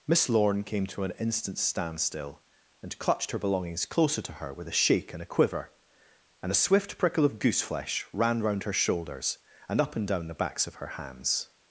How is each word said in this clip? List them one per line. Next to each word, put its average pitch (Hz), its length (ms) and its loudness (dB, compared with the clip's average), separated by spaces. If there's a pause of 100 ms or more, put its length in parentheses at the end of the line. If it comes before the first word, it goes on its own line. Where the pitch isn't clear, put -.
Miss 165 200 4
Lorne 104 360 4
came 98 240 -2
to - 160 -4
an 92 160 -2
instant 110 380 -2
standstill 80 840 -4 (380)
and 90 160 -10
clutched - 340 -2
her 113 80 -2
belongings 92 460 -2
closer 151 380 2
to - 100 -10
her 71 200 -8
with 78 140 -10
a 80 40 -8
shake - 420 2
and 85 80 -8
a 85 60 -8
quiver; 90 440 2 (720)
and 92 100 -2
a - 40 0
swift - 420 2
prickle 165 260 4
of 127 140 2
goose 113 240 2
flesh - 500 -4
ran 117 300 2
round 104 220 0
her 104 100 -2
shoulders 80 640 -2 (320)
and 208 100 2
up - 160 0
and 107 120 0
down 87 200 0
the 82 60 -8
backs - 320 -2
of 85 100 -14
her - 120 -10
hands. 65 640 -6 (180)